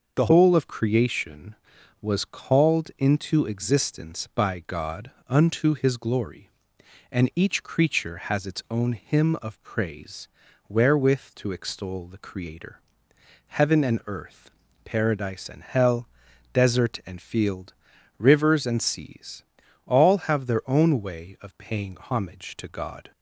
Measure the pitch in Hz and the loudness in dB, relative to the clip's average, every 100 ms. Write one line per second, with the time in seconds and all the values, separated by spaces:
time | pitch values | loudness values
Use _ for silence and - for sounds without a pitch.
0 | _ - 123 165 180 170 - - 107 113 | _ -2 6 8 8 4 0 -4 0 2
1 | 123 - - 76 87 - _ _ _ _ | 2 -2 -8 -14 -16 -18 _ _ _ _
2 | 107 101 - - - 131 156 160 160 - | -4 -4 -4 -14 2 4 4 2 -4 0
3 | 139 147 - 160 113 98 95 139 - - | 2 2 2 0 0 -6 0 0 0 -10
4 | 80 - - - 101 92 - 87 78 82 | -14 -12 -6 -2 -2 -2 -8 -6 -6 -8
5 | 107 _ _ 127 165 - 156 151 135 120 | -14 _ _ 2 2 2 -2 0 -2 -2
6 | 113 127 87 - _ _ _ _ _ - | -4 -4 -6 -12 _ _ _ _ _ -20
7 | _ 123 127 - 190 - - - 165 - | _ 0 2 2 0 -2 -6 0 0 0
8 | 85 85 - 104 95 - _ 117 120 117 | -6 -12 -4 -4 -4 -10 _ -2 -2 -4
9 | _ 151 160 160 110 - - - 87 76 | _ 2 2 0 -6 -12 -8 -4 -4 -6
10 | - - - _ _ _ _ 104 127 147 | -16 -18 -20 _ _ _ _ 2 2 4
11 | 135 135 - - 101 90 - - 95 95 | 2 0 -6 -10 -8 -8 -10 -10 -8 -8
12 | 87 95 - 101 85 82 - - _ _ | -12 -18 -12 -10 -10 -12 -18 -20 _ _
13 | _ _ _ _ _ - 147 156 135 117 | _ _ _ _ _ 0 2 4 2 -2
14 | - 95 - _ _ _ _ _ - 110 | -4 -12 -12 _ _ _ _ _ -6 -2
15 | 110 104 98 95 - 78 - 131 127 120 | 0 0 -4 -8 -16 -16 -4 2 2 2
16 | 117 _ _ _ _ 127 127 120 117 - | -6 _ _ _ _ 2 4 4 0 -2
17 | - 90 - 117 104 92 92 _ _ _ | -14 -16 -6 0 0 -2 -12 _ _ _
18 | _ _ 117 147 151 156 127 117 - - | _ _ 4 6 4 0 0 -4 -4 -8
19 | 78 - - - _ _ _ _ - 127 | -14 -18 -18 -20 _ _ _ _ 0 4
20 | 165 196 - 147 123 113 - 139 165 135 | 6 4 0 -4 0 -2 0 2 2 2
21 | 98 82 87 95 101 _ - 107 98 90 | -4 -10 -14 -16 -20 _ -8 -6 -6 -12
22 | - 120 92 - - - 87 - 80 80 | -6 -4 -4 -10 -16 -14 -14 -10 -10 -10
23 | - _ | -20 _